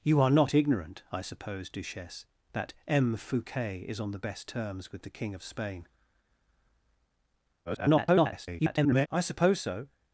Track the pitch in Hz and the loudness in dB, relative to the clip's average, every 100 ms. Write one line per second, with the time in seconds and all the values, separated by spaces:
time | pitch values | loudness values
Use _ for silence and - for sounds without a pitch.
0 | 151 151 131 147 175 147 147 110 80 95 | 4 4 6 6 6 4 4 0 -2 -14
1 | _ 92 - - - 95 90 101 - 101 | _ -8 -8 -10 -10 -8 -8 -10 -10 -10
2 | 90 - - _ _ 104 - - - 143 | -12 -16 -20 _ _ -8 -8 -10 0 2
3 | 123 110 - 127 - 131 113 92 - 110 | 2 0 -2 -4 -2 -6 -6 -6 -8 -6
4 | 104 98 110 - - 123 107 95 - 98 | -6 -6 -8 -8 -10 -6 -6 -8 -10 -14
5 | - - 107 95 - - 104 92 85 _ | -14 -8 -8 -8 -10 -8 -6 -8 -14 _
6 | _ _ _ _ _ _ _ _ _ _ | _ _ _ _ _ _ _ _ _ _
7 | _ _ _ _ _ _ - 98 143 151 | _ _ _ _ _ _ -8 0 4 4
8 | - 180 135 - - 85 156 156 143 131 | 6 4 4 0 -10 0 0 4 4 4
9 | 139 165 - 143 180 196 - 92 139 _ | 2 0 -2 2 2 2 -2 -6 -10 _
10 | _ | _